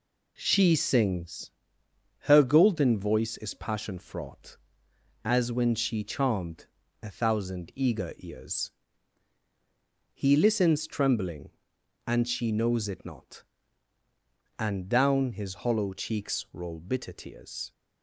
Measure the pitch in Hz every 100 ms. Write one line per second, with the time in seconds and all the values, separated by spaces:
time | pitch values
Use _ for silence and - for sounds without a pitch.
0 | _ _ _ - - - 185 156 - 127
1 | 104 90 87 - - _ _ _ _ _
2 | _ _ - 151 131 147 202 160 135 107
3 | 104 110 110 - 107 - - 107 - 90
4 | - 90 71 - - - _ _ _ _
5 | _ _ 113 123 120 120 120 110 - 107
6 | 104 - 135 104 87 82 - _ _ _
7 | 107 - 113 110 92 92 87 - 131 107
8 | 85 - 87 67 67 - - _ _ _
9 | _ _ _ _ _ _ _ _ _ _
10 | _ _ 135 143 208 - 175 147 - -
11 | 135 117 92 76 - _ _ _ _ _
12 | - 120 120 - 117 107 117 120 107 92
13 | - 71 _ - _ _ _ _ _ _
14 | _ _ _ _ _ - 110 98 92 120
15 | 139 139 131 101 98 92 120 110 101 95
16 | - 110 - - - 90 87 82 90 127
17 | - 87 - 60 69 - - _ _ _